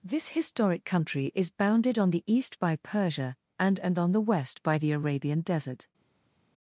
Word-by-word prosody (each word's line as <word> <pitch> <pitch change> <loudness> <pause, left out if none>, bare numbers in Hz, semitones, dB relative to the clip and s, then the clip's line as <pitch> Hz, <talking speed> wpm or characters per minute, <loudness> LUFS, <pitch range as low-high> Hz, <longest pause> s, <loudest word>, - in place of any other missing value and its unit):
This 300 +12 -2
historic 230 - 0
country 155 -6 -1
is 185 -3 0
bounded 225 +5 +2
on 195 -3 +4
the 170 -1 0
east 240 +5 +1
by 170 -3 +1
Persia 150 -7 -2 0.2
and 190 +1 +3
and 180 -1 -1
on 175 +1 +2
the 215 +2 +3
west 200 - -1
by 155 -1 +2
the 150 0 0
Arabian 150 +1 -1
desert. 155 -8 -4
180 Hz, 170 wpm, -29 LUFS, 150-210 Hz, 0.2 s, on